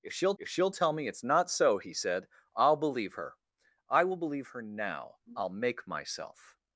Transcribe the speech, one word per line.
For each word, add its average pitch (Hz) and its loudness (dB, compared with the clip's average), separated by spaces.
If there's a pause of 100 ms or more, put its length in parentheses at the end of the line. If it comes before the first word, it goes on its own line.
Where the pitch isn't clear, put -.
"If - -10
she'll 196 2
if - -10
she'll 190 2
tell 165 2
me 151 -4
it's - -8
not 151 2
so," 127 4
he 92 -8
said, 95 -2 (280)
"I'll 147 6
believe 123 -2
her. 113 -10 (540)
I 147 6
will 185 0
believe 147 -4
her 123 -10
now. 104 -6 (180)
I'll 95 -2
make 120 -4
myself. - -10 (180)